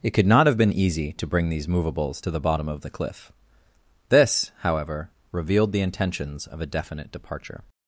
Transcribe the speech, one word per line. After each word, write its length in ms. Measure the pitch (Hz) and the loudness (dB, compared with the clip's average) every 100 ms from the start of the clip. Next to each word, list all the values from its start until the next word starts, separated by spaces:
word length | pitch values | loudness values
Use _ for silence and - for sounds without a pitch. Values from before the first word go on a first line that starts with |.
It 80 | 117 | 0
could 140 | - | 2
not 220 | 95 120 156 | 6 6 6
have 100 | 113 | 4
been 140 | 110 | 2
easy 420 | 87 95 80 76 | 4 0 0 -6
to 140 | - 76 | -6 -2
bring 220 | 87 82 | 0 0
these 180 | 80 76 | -2 0
movables 540 | 90 80 71 73 71 | 0 0 -2 -4 -4
to 100 | 95 | -6
the 80 | 80 | -2
bottom 300 | 78 78 76 | 0 0 -2
of 120 | 73 | -8
the 80 | - | -10
cliff. 420 | - - - - _ _ _ _ _ _ _ _ | -8 -8 -8 -20 _ _ _ _ _ _ _ _
This, 420 | 135 131 - - _ | 6 6 0 -6 _
however, 480 | 87 80 73 76 85 _ _ | -2 0 -2 -8 -10 _ _
revealed 400 | 87 80 101 107 | -6 2 2 2
the 100 | 101 | 0
intentions 680 | 95 - 95 - 73 73 - | -2 -2 -4 -2 -8 -8 -12
of 140 | 80 | -8
a 40 | |
definite 460 | 76 78 - 76 - | -4 -4 -6 -12 -12
departure. 520 | - - 76 - - - _ | -14 -10 -12 -12 -18 -18 _